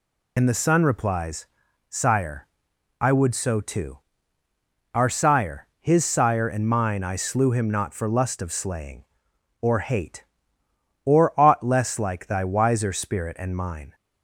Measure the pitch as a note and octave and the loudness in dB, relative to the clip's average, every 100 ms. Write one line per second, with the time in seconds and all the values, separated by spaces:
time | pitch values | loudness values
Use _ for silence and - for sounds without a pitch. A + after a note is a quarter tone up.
0 | _ _ _ B2 B2+ A2+ - D#3+ D#3+ A#2 | _ _ _ 0 2 2 2 4 4 2
1 | G#2 F2+ E2 D#2+ - _ _ _ _ - | -2 -2 -4 -8 -16 _ _ _ _ -2
2 | C3+ G#2+ E2 C#2+ - _ _ _ _ _ | 2 2 0 -10 -18 _ _ _ _ _
3 | B2+ C3+ C3+ - C3 A2+ - G#2+ C#2+ C2+ | 2 4 2 0 -2 -2 -4 -6 -8 -12
4 | _ _ _ _ _ _ _ _ _ A#2+ | _ _ _ _ _ _ _ _ _ 0
5 | B2+ - D#3 C#3+ F#2 C#2 _ _ - E3+ | 0 2 2 2 0 -8 _ _ 0 2
6 | - - A#2+ A2+ A2+ G#2+ A2 A#2 A2+ G2+ | 2 0 2 2 -2 -2 0 0 0 -2
7 | F#2 F#2+ - B2+ C3+ A#2+ A2 G#2 G2 - | -4 -6 -4 0 2 2 0 -2 -4 -4
8 | A2 A#2 C3 - F2 - G2 E2+ C#2+ C2 | -2 0 -2 -4 -8 -6 -6 -8 -10 -16
9 | _ _ _ _ _ _ A#2 A#2 - A#2 | _ _ _ _ _ _ 0 0 -2 -4
10 | D2+ - _ _ _ _ _ _ _ _ | -4 -14 _ _ _ _ _ _ _ _
11 | - D3+ E3 - D3+ - A#2+ B2+ A#2+ - | 2 4 4 6 4 4 2 0 0 -4
12 | G2+ F2+ - G2 F#2+ G2+ A#2 A#2 G#2 F2+ | -4 -4 -4 -4 0 2 2 2 -2 -4
13 | - G2+ E2+ - F#2 F2+ F2+ D#2 C#2 _ | -6 -6 -6 -8 -6 -4 -6 -8 -14 _
14 | _ _ | _ _